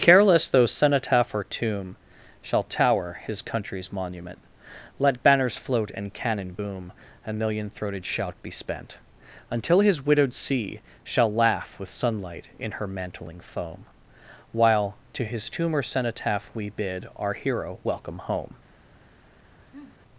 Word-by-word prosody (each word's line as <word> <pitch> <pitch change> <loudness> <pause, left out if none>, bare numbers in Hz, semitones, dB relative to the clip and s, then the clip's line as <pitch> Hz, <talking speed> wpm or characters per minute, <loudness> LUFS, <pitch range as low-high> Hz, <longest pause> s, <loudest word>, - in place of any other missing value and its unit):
Careless 180 -1 +9
though 125 -2 +7
cenotaph 130 -3 +4
or 105 - -1
tomb 100 -3 -4 0.5
Shall - - 0
tower 90 -1 +2
his 105 -2 -2
country's 100 -4 -5
monument, 90 -2 -7 0.6
Let 135 -3 +2
banners 130 -4 +5
float 115 -5 -1
and 100 0 -7
cannon 100 -6 -3
boom, 95 -3 -8 0.3
A 110 - -4
million 110 -1 -2
throated 100 -3 -6
shout - - -3
be - - -10
spent, - - -4 0.6
Until 170 - +4
his 180 -10 +3
widowed 145 -4 +5
sea 125 -8 +1 0.2
shall 110 -3 +2
laugh 115 +1 +2
With 95 -1 -8
sunlight 100 -8 -2
in - - -6
her 105 - -5
mantling 90 -3 -9
foam, - - -9 0.7
While, 110 -2 +3 0.2
to 125 - -2
his 110 0 -3
tomb 165 -1 -1
or 145 - +1
cenotaph, 120 -4 -2
We 105 -2 -5
bid 95 -3 -5
our - - -2
hero - - -4
welcome - - -5
home. - - -5
110 Hz, 135 wpm, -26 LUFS, 100-125 Hz, 0.7 s, Careless